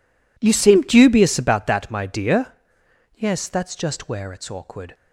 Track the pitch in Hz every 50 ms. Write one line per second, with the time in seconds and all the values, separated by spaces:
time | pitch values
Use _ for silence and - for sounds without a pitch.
0 | _ _ _ _ _ _ _ _ - 214 220 - - 202 202 370 - - - 233
1 | 254 277 233 226 196 - - - 127 127 113 104 - - 110 101 - - 110 104
2 | 98 95 - 110 98 110 165 240 262 - _ _ _ _ _ _ _ _ _ _
3 | _ _ _ _ 214 214 190 - - - - 180 180 - - - - 156 - -
4 | - - 123 101 98 95 90 - - - 107 92 - - - 101 92 87 - _
5 | _ _